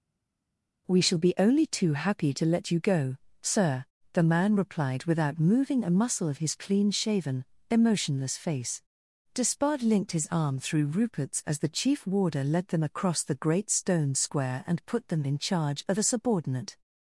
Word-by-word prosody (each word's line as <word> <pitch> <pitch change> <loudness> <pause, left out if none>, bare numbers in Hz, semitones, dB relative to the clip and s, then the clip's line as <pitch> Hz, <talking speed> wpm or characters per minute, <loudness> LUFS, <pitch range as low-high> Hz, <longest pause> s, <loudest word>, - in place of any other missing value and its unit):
"We 185 -1 +4
shall 180 +1 +4
be 180 +2 +3
only 260 +12 +5
too 180 - 0
happy 160 -1 -1
to 165 - -1
let 175 +2 0
you 170 -1 +1
go, 150 -9 0 0.3
sir," 140 - +1 0.3
the 180 - +2
man 170 +6 +4
replied 150 -9 -2
without 160 -2 0
moving 245 - +3
a 175 - -4
muscle 195 -2 +2
of 140 - -5
his 155 -3 -1
clean 200 +1 +1
shaven, 180 - -1 0.3
emotionless 175 - +2
face. 135 -9 -5 0.5
Despard 285 +3 +1
linked 210 -4 +2
his 165 -3 -1
arm 145 -5 -1
through 150 +2 0
Rupert's 160 - -2
as 155 -2 -3
the 160 - -1
chief 260 - -1
warder 180 -7 0
led 175 +6 -1
them 175 -5 -1
across 160 +2 -1
the 155 - -3
great 165 - -1
stone 155 -8 +2
square 130 -1 -1
and 170 -2 -3
put 235 -1 -4
them 155 -5 -2
in 140 +1 -2
charge 150 -6 -2
of 195 - 0
a 215 - 0
subordinate. 195 - 0
170 Hz, 175 wpm, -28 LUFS, 145-205 Hz, 0.5 s, only